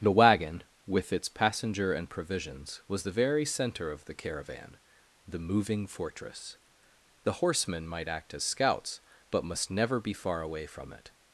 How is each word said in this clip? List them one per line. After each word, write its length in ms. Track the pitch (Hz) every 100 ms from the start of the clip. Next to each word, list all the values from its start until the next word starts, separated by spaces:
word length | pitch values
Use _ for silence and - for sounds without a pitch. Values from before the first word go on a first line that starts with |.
The 80 | 104
wagon, 520 | 98 117 101 78 87 - _ -
with 260 | 95 -
its 160 | 90 -
passenger 640 | - 107 - 113 98 95
and 160 | 78 85
provisions, 720 | - 85 95 80 67 71 - -
was 160 | 98
the 80 | 101
very 340 | 95 127 151
center 460 | 147 - 127 - 82
of 140 | 76
the 100 | -
caravan, 600 | - - 151 - - - - _ _ _ _ -
the 100 | 87
moving 480 | 82 101 101 104
fortress. 720 | 98 - 80 - - - - - _ _ _ _ _ _
The 100 | -
horsemen 540 | 95 175 160 - 85 82
might 200 | 85 80
act 260 | 80 -
as 100 | 73
scouts, 580 | - - 131 85 - - _ - _
but 160 | 92
must 260 | 85 85 -
never 300 | 95 120 127
be 140 | 104
far 260 | 98 98 82
away 260 | 80 78 76
from 280 | - 69
it. 160 | - - _ _